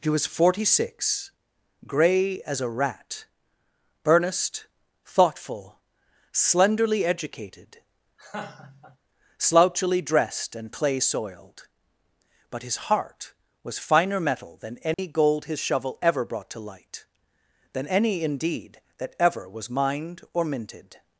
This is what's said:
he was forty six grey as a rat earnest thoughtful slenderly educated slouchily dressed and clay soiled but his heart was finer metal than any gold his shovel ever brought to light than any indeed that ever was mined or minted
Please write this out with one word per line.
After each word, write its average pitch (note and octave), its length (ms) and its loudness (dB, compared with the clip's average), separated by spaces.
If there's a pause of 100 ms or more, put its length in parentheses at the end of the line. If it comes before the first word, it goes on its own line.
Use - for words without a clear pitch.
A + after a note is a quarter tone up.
he D3+ 80 -2
was D3+ 160 0
forty F3+ 400 2
six - 640 -2 (560)
grey F#3 560 2
as C#3+ 180 -6
a B2+ 100 -4
rat A#2 560 -6 (800)
earnest E3+ 600 2 (400)
thoughtful B2 760 0 (520)
slenderly G#3+ 760 2
educated A2 760 -6 (1600)
slouchily F3+ 640 4
dressed C#3 520 0
and A2+ 180 -8
clay C#3 260 0
soiled G2+ 680 -4 (800)
but - 140 -8
his - 260 -8
heart - 460 -2 (280)
was A#2+ 160 -8
finer F#3+ 400 2
metal A#2 380 -4
than A2+ 220 -10
any E3 280 -4
gold D3+ 380 2
his - 140 -6
shovel C3 420 -4
ever D3 240 2
brought G2+ 260 -8
to A#2 100 -12
light G2+ 440 -14 (680)
than C3+ 120 -2
any F#3+ 360 0
indeed C#3+ 580 -4 (180)
that B2+ 200 -8
ever A2+ 320 0
was G#2+ 180 -10
mined C#3+ 540 -4 (100)
or E3+ 120 0
minted A2+ 540 -8 (220)